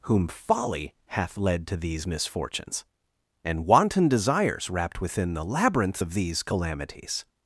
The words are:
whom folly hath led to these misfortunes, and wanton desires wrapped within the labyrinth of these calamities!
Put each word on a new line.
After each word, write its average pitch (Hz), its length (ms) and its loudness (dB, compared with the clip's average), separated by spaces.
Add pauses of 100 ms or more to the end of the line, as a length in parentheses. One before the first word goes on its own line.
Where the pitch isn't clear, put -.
whom 98 260 2
folly 80 640 -2 (140)
hath - 300 -4
led 90 300 0
to 95 100 -2
these 80 300 -4
misfortunes, - 800 -6 (580)
and 82 220 -2
wanton 170 420 6
desires 131 640 2
wrapped 87 320 -2
within 87 320 0
the 80 120 -4
labyrinth 127 580 0
of 85 120 -2
these 87 300 -2
calamities! 80 840 -4 (180)